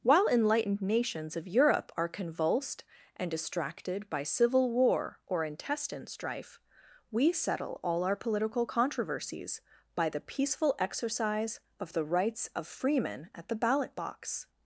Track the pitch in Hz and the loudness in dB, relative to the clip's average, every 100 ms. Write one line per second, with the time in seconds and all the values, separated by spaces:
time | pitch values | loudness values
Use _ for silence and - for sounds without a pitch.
0 | 226 320 427 240 214 220 - 202 196 226 | 6 6 6 4 4 2 2 -2 2 0
1 | 240 156 156 170 175 202 294 208 - - | 0 -4 -6 -6 0 4 4 4 -2 -4
2 | 170 - 170 160 160 233 269 - - - | -4 -4 -6 0 2 2 -2 -12 -14 -20
3 | - - 180 160 - 180 147 - - 190 | -20 -8 -4 -4 -4 -4 -4 -6 -6 -6
4 | 208 147 143 - 240 262 254 233 254 175 | -4 -6 -4 2 4 4 2 4 4 4
5 | - - - 175 156 151 - 294 - 139 | -2 -10 -4 -2 -2 -4 -4 -4 -4 -10
6 | 135 - 151 117 - - _ - - - | -10 -8 -6 -6 -10 -18 _ -20 -20 -20
7 | _ 220 294 359 - 156 - - 175 170 | _ 2 2 2 -2 -2 -4 -2 0 2
8 | 180 202 233 208 220 240 233 233 269 269 | 2 0 0 0 0 0 0 2 2 0
9 | 165 139 - - - - _ _ _ - | -2 -4 -4 -8 -8 -10 _ _ _ 0
10 | 160 151 - - 277 - 302 - - - | 0 0 -6 -2 -2 2 0 2 -2 -2
11 | 226 - 214 214 220 - _ _ - 170 | -4 -2 -2 0 -4 -8 _ _ -4 -2
12 | 151 175 208 226 - - 160 - 262 294 | 2 2 2 -2 -6 -6 -6 -2 2 2
13 | 139 107 165 - - 220 226 277 262 - | 2 -4 -10 -14 -6 0 2 2 -2 -4
14 | 170 - - - - _ | -6 -8 -10 -10 -12 _